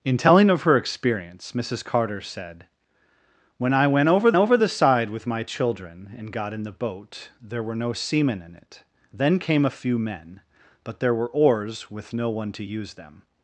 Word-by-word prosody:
In 130 -2 +1
telling 175 +8 +7
of 180 -3 +2
her 160 - +6
experience 90 -8 -4
Missus 120 -1 -5
Carter 110 -5 -2
said: 85 -3 -12 0.9
"When 125 +1 0
I 135 +1 +4
went 140 +2 +3
over 200 +7 +5
over 210 +7 +5
the 220 -2 +3
side 120 - +3
with 110 0 -9
my 115 -1 -4
children 95 - -5
and 110 0 -13
got 105 -3 -6
in 110 -1 -8
the 105 - -10
boat 105 -1 -10
there 115 0 -8
were 115 +1 -7
no 120 +1 -3
seamen 135 - -1
in 85 +1 -21
it. - - -24 0.3
Then 145 +8 +2
came 155 -5 +1
a 135 - -3
few 125 -2 -1
men, 100 -4 -8 0.4
but - - -12
there 125 -2 +1
were 115 +1 -3
oars 110 -8 0
with 105 +2 -13
no 115 0 -3
one 110 -2 -5
to 105 - -10
use 105 0 -9
them. - - -21
115 Hz, 195 wpm, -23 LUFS, 105-135 Hz, 0.9 s, telling